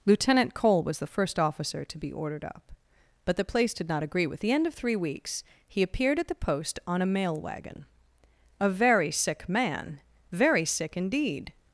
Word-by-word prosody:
Lieutenant 250 +5 +5
Cole 200 -8 +4
was 160 -2 -4
the 140 - -5
first 195 +1 -2
officer 155 -2 -1
to - - -11
be 150 -2 -8
ordered 150 -1 -7
up, - - -13 0.5
but 180 - 0
the 200 - 0
place 235 -2 +1
did 180 - -7
not 155 -2 -2
agree 170 +3 0
with 150 - -9
the 215 - 0
end 310 +5 +3
of 320 - -5
three 235 -3 -1
weeks 160 -8 -4 0.2
he 195 -3 0
appeared 260 - +1
at 340 - -1
the 360 - -4
post 155 - -3
on 175 +1 -1
a 185 - +2
mail 185 -5 -1
wagon, - - -11 0.8
a 200 - +4
very 205 -4 +5
sick 155 +2 -1
man 205 - -1 0.3
very 275 - +5
sick 160 +2 -1
indeed! 225 +12 -2
185 Hz, 195 wpm, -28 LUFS, 155-235 Hz, 0.8 s, Lieutenant